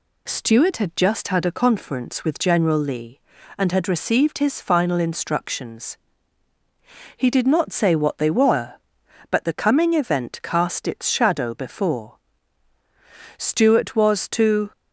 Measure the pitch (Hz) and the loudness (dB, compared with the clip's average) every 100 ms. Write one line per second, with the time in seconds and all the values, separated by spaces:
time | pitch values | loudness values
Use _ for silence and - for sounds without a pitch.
0 | _ _ - - - 220 359 - 185 - | _ _ -12 -8 2 4 4 0 -6 0
1 | 180 220 - 185 170 - 247 220 - 131 | 0 0 -2 -2 -2 0 0 0 -4 -8
2 | 123 - 160 147 185 170 165 156 143 123 | -8 -6 -6 -2 0 2 2 0 -2 -6
3 | 117 127 _ - - - 190 185 180 175 | -10 -18 _ -20 -20 -4 -2 0 -2 -4
4 | - 226 302 - 285 - - 175 175 175 | 0 2 2 0 -4 -4 0 0 2 0
5 | 165 165 - 151 - - 120 113 - - | -2 -4 -4 -4 -4 -10 -10 -12 -16 -18
6 | _ _ _ _ _ _ _ _ _ - | _ _ _ _ _ _ _ _ _ -20
7 | - - 254 254 240 320 - - 208 160 | -20 -2 2 2 4 2 0 0 2 2
8 | 151 - 156 185 269 139 117 - _ _ | 0 0 0 2 2 2 -2 -16 _ _
9 | _ - - 185 - - 214 277 339 330 | _ -20 -2 -2 -2 0 2 2 2 0
10 | 262 139 120 - - 170 175 - 185 - | 0 -2 -4 -12 -4 -2 -2 -4 -8 -6
11 | - - 220 151 120 117 127 - 190 127 | -6 0 0 0 -4 -6 -10 -4 -2 -2
12 | 110 _ _ _ _ _ _ _ _ _ | -6 _ _ _ _ _ _ _ _ _
13 | _ - - - - - 220 220 - 226 | _ -20 -20 -10 -8 2 4 4 2 2
14 | 214 208 - - 220 208 208 _ _ | 2 2 -4 0 2 2 -2 _ _